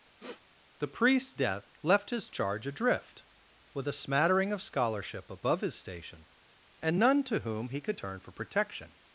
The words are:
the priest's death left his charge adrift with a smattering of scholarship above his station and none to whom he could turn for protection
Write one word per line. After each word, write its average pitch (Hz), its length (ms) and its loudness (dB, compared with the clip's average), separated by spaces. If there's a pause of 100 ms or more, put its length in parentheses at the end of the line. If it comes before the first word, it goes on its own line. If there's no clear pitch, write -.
(800)
the 143 80 0
priest's 247 460 2
death 101 420 -2 (100)
left 190 280 4
his 240 180 -4
charge 107 380 -2
adrift 208 560 -2 (500)
with 139 140 -4
a 139 60 -2
smattering 185 600 2
of 190 80 -4
scholarship 110 680 -2
above 131 300 0
his 202 160 -2
station 85 500 -10 (560)
and 165 180 2
none 262 260 6
to 202 160 0
whom 110 280 -2
he 139 140 -4
could - 160 -4
turn 95 240 -6
for - 100 -16
protection - 600 -4 (220)